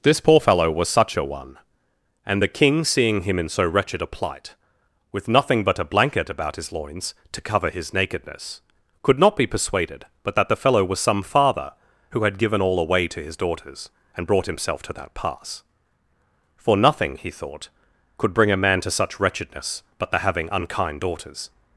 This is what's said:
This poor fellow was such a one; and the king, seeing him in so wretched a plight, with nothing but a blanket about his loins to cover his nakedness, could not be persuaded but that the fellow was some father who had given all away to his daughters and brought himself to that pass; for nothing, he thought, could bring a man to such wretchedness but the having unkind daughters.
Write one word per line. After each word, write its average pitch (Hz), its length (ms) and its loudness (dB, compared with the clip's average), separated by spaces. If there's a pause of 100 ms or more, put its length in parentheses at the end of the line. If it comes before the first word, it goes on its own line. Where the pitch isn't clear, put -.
This 156 160 4
poor 156 200 8
fellow 87 320 4
was 82 180 0
such - 260 2
a 80 80 -2
one; 67 360 -10 (640)
and 98 180 0
the 98 60 2
king, 151 380 2
seeing 113 380 2
him 92 140 0
in 82 120 -2
so 92 180 0
wretched 90 340 -2
a 85 60 -6
plight, - 480 -10 (560)
with 98 160 -6
nothing 117 380 2
but 95 140 0
a 95 40 -4
blanket 113 460 0
about 78 260 -6
his - 160 -10
loins 78 420 -10 (200)
to - 80 -12
cover 90 280 0
his 85 240 -8
nakedness, - 680 -6 (400)
could 135 180 2
not 202 160 6
be 123 100 0
persuaded 87 600 -4 (180)
but 104 120 -6
that 104 120 2
the 107 80 2
fellow 113 300 2
was 92 160 -4
some 101 200 0
father 127 500 2 (400)
who 110 120 -2
had 101 140 0
given 104 240 2
all 92 180 2
away 87 300 0
to 85 120 -10
his 78 140 -12
daughters 82 540 -6 (260)
and 90 100 -6
brought 95 200 2
himself 76 380 -6
to - 100 -12
that - 200 -14
pass; - 500 -8 (920)
for 104 220 2
nothing, 101 400 2
he 90 120 -12
thought, 73 380 -12 (500)
could 101 160 -2
bring 104 180 4
a 98 60 2
man 95 220 2
to 92 140 -4
such - 260 -4
wretchedness - 640 -4 (160)
but - 140 -6
the 92 60 -2
having 90 340 -2
unkind 85 480 -4
daughters. 82 500 -8 (260)